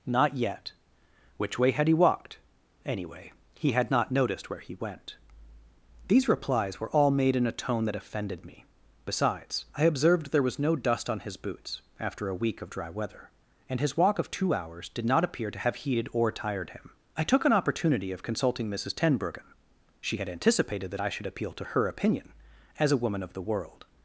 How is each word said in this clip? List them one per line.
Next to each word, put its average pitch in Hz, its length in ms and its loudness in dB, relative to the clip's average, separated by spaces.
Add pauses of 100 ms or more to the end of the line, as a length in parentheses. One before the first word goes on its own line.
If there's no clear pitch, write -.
Not 135 300 4
yet. 113 360 -2 (680)
Which 101 200 -4
way 127 140 6
had 151 160 2
he 160 60 6
walked? 160 440 2 (480)
Anyway: 90 460 -8 (240)
he 143 160 0
had 117 180 2
not 127 220 2
noticed 123 360 0
where 90 120 -6
he - 160 -12
went. 95 400 -10 (920)
These 247 220 4
replies 117 520 0
were 113 100 -4
all 143 200 6
made 135 240 4
in 123 140 2
a 113 100 -4
tone 117 280 0
that 104 100 -2
offended 101 500 -6
me. - 180 -18 (400)
Besides, - 720 -2
I 147 100 2
observed 156 460 4
there 147 120 4
was 127 160 0
no 156 180 0
dust 120 340 -2
on 107 100 -2
his 98 160 -8
boots - 460 -10 (160)
(after 104 300 -4
a 95 80 -2
week 110 260 -2
of 90 80 -10
dry 85 200 -8
weather), 101 420 -8 (360)
and 127 120 -4
his 139 160 -2
walk 196 240 4
of - 100 -6
two 185 240 0
hours 85 340 -6
did 113 160 -6
not 131 200 2
appear 113 260 -6
to 98 80 -12
have 120 160 0
heated 120 380 -2
or 117 180 2
tired 101 400 -6
him. - 220 -18 (240)
I 160 80 -2
took 262 200 2
an 269 80 6
opportunity 139 600 2
of 90 100 -6
consulting 117 480 -2
Missus 101 240 -6
Tenbruggen. 120 580 0 (480)
She - 180 -4
had 95 100 -4
anticipated 95 640 0
that 98 100 -4
I 101 80 -2
should 104 180 -8
appeal 95 280 -6
to - 100 -8
her 113 240 0
opinion, - 460 -2 (440)
as 147 140 4
a 135 60 4
woman 104 240 0
of 90 100 -8
the 95 100 -6
world. 98 440 -4 (180)